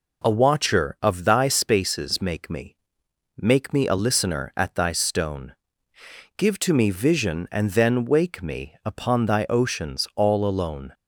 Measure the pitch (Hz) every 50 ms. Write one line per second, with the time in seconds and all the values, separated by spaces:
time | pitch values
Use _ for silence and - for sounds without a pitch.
0 | _ _ _ _ - 117 107 110 127 139 147 143 - - - 92 73 69 - _
1 | - 107 92 90 90 110 107 123 135 139 - - - - 117 98 92 - - -
2 | 73 - - - 95 92 82 78 - - 82 73 67 - _ _ _ _ _ _
3 | _ _ _ _ _ _ _ - - 107 131 139 - - - 139 131 - 95 95
4 | 104 123 127 - - 95 80 69 67 - _ - 92 - _ - 87 85 87 -
5 | - - - 92 82 76 73 69 65 67 - _ _ _ _ _ _ _ _ -
6 | - - - - - _ _ - - 214 202 - - 190 160 131 110 101 92 90
7 | 110 151 175 147 113 95 78 82 87 - - 104 104 104 92 113 113 117 123 127
8 | 120 120 143 156 175 175 - - 90 78 67 64 69 73 _ _ _ 107 - -
9 | - 117 123 120 117 104 107 107 107 - - 120 127 127 - - 85 73 65 -
10 | - - _ - 104 104 107 101 104 101 98 95 90 82 76 69 67 65 - _
11 | _